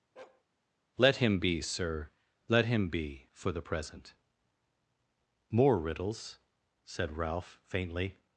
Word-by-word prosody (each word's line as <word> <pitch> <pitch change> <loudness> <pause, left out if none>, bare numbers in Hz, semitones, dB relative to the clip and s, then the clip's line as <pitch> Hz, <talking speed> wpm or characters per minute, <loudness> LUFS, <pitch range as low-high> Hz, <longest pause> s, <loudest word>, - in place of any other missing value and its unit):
'Let 130 +3 +8
him 105 -8 +3
be, 85 -3 +1
sir, 80 0 -3 0.4
let 115 0 +5
him 110 -5 +2
be 75 -5 -6
for - - -4
the - - -6
present.' - - -8 1.4
'More 120 -3 +5
riddles!' 90 +7 -6 0.5
said 75 - -5
Ralph, 85 +1 -5
faintly. 90 0 -4
90 Hz, 110 wpm, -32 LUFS, 80-110 Hz, 1.4 s, Let